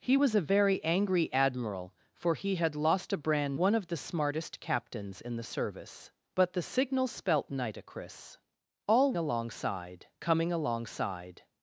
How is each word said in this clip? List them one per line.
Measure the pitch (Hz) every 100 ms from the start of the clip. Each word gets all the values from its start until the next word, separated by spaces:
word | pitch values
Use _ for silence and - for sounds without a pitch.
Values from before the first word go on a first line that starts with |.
He | - 277
was | 285
a | 208 143
very | 196 202 190
angry | 160 175 202 185 165
Admiral, | 131 135 127 117 95 90 _ _
for | _ 175
he | 156 196 180
had | 170
lost | 151 156 180 -
a | 180
brand | 156 151 143 139
one | 190 220
of | 185
the | 170
smartest | - 165 147 147 - -
captains | - 127 _ 113 101 92
in | 120 117
the |
Service. | 113 - 113 92 98 - - _ _
But | - 180
the | 180
signal | - - 262 262 254
spelt | - - 151 -
"Nitocris. | 135 120 104 - 107 87 - - - _ _ _ _ -
All | 233 277
alongside. | 185 160 117 117 - 120 98 90 92 - _
Coming | - 165 165
alongside." | 170 139 117 117 - 110 90 90 90 _ _